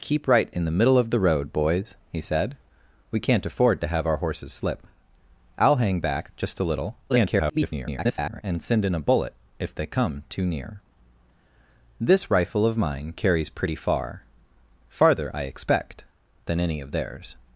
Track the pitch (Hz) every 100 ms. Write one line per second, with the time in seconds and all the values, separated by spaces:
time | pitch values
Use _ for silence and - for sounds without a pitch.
0 | - 147 127 120 85 90 82 85 120 127
1 | 117 117 92 78 73 78 76 87 101 -
2 | _ 82 - 80 104 139 _ _ _ _
3 | _ 113 120 113 85 - 123 92 78 82
4 | 80 76 82 76 69 - 90 67 - _
5 | _ _ _ _ _ - 117 139 110 90
6 | 78 71 - - 101 - 87 76 80 -
7 | _ 127 104 101 76 156 - 71 62 67
8 | 113 - 73 - 101 87 - 113 98 85
9 | 73 127 64 - _ _ - - 80 -
10 | 107 71 - - 92 78 - 104 _ _
11 | _ _ _ _ _ _ _ _ _ _
12 | 117 190 - 95 87 107 113 113 80 69
13 | 76 - 101 85 78 - 82 76 - 73
14 | 62 - _ _ _ _ _ _ _ -
15 | 165 143 73 76 67 - - - - -
16 | - _ _ _ - 85 87 76 69 78
17 | 65 65 - - -